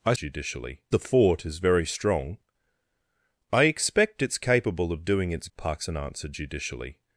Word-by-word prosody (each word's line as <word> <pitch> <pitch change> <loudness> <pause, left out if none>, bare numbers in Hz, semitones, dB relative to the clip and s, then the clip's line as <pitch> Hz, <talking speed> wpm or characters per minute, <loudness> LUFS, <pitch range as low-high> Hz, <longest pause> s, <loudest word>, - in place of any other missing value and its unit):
"I 115 - +4
judicially 70 - -8
the - - +3
fort - - +4
is 80 -1 -7
very 90 -3 +3
strong?" - - -1 1.1
"I 130 +6 +6
expect 210 +5 +3
it's 135 - 0
capable 90 -9 +1
of 85 -1 -6
doing 95 -2 0
its," 80 - -6
Parkson 80 - -5
answered 70 0 -8
judicially. 70 -2 -8
85 Hz, 140 wpm, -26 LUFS, 75-120 Hz, 1.1 s, I